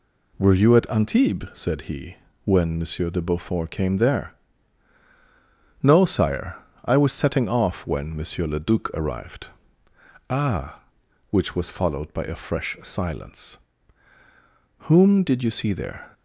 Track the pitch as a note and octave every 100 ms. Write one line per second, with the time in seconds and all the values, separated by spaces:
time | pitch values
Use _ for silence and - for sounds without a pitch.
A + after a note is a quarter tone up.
0 | _ _ _ - G2 F#2 G#2+ A#2+ - A2+
1 | G#2+ A#3 B3+ F#2 - - - D#2 - C#2+
2 | E2 - _ _ - F#2 E2+ E2 E2 -
3 | E2+ F2+ E2+ F2 - F2 E2 - F#2 F#2+
4 | A#2+ A#2+ - _ _ _ _ _ _ _
5 | _ _ _ _ _ _ _ _ C#3 E3
6 | F#3 - D#2 C#2 E2+ - _ _ - C3+
7 | C#3+ - C#3 C#3+ G#2+ A#2+ G2 - - D2
8 | D2+ D#2 D#2 - D#2+ D2+ D#2+ A2 - D#2
9 | D2+ A#1 - - - _ _ _ _ _
10 | _ _ _ B2+ D3 F#2 C#2+ - _ _
11 | _ _ _ G2+ - F2 E2+ - F2+ C#2+
12 | D#2 - - E2 - D#2 - - - -
13 | F2+ C#2 G1+ - - - _ _ _ _
14 | _ _ _ _ _ _ _ _ - E3
15 | G3 G3+ F3 B2+ A#2+ - G#2+ F2 G1+ -
16 | - _